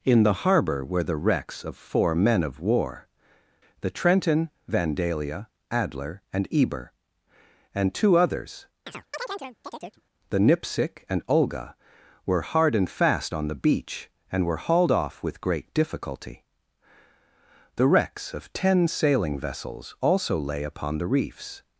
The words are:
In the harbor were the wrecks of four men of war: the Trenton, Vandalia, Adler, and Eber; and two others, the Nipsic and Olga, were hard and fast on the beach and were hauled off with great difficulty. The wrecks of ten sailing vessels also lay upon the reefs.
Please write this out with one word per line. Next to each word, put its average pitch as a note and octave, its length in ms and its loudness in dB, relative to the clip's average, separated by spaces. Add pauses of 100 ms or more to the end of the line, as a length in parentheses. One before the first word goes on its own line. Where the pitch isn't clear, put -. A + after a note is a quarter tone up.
In A#2+ 200 6
the G#2 180 2
harbor F2+ 420 2
were F2 200 0
the D#2+ 140 0
wrecks D#2+ 460 -2
of D#2 140 -8
four F2+ 380 0
men G2+ 260 4
of C#2 180 -4
war: E2 480 -2 (760)
the F#2 100 -2
Trenton, E3 580 2 (180)
Vandalia, E2 800 -2 (240)
Adler, E2+ 540 -4 (100)
and F#2+ 180 0
Eber; D#2 400 0 (840)
and G2 180 0
two G3 240 4
others, D#2+ 480 -2 (1600)
the G2+ 100 -2
Nipsic C3 680 0
and F#2 180 -2
Olga, F#2 500 0 (500)
were F2+ 160 2
hard D#3 340 2
and F#2+ 140 2
fast A#2+ 440 0
on D#2 140 -2
the D2+ 140 -4
beach - 500 -2 (220)
and F#2 140 0
were E2 180 -2
hauled E3+ 280 2
off D#2 320 -2
with D#2+ 180 -4
great E2 340 -2
difficulty. C#2+ 680 -4 (1300)
The C3 120 4
wrecks C#3+ 460 2
of - 220 -10
ten F#3 320 2
sailing G#2 520 0
vessels C2 600 -8
also C#3+ 380 2
lay D2 240 -4
upon D2+ 340 -4
the E2+ 100 -2
reefs. - 540 -4 (200)